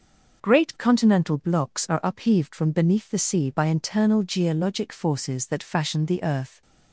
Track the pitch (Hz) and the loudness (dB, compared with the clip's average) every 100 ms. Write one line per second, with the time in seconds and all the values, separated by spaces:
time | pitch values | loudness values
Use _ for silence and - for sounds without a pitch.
0 | _ _ _ _ 196 269 330 - 233 240 | _ _ _ _ 2 2 2 -2 2 4
1 | 220 196 170 147 175 170 135 - - 160 | 4 4 2 -2 0 -2 -2 -6 -4 -2
2 | 180 - 233 202 143 - 156 160 165 208 | -2 -2 0 2 0 -2 -2 2 2 2
3 | - 202 - 185 135 147 156 160 - 214 | -2 -6 -2 -2 -2 -2 0 -2 -2 0
4 | 214 214 185 185 170 156 185 196 208 - | 2 2 0 -2 0 0 -2 -4 -10 -4
5 | 170 139 - 131 - 147 - 165 151 151 | -2 -2 -4 -6 -4 -6 -4 -4 -2 -2
6 | 156 180 165 135 131 _ _ _ _ | -2 -2 -2 -4 -6 _ _ _ _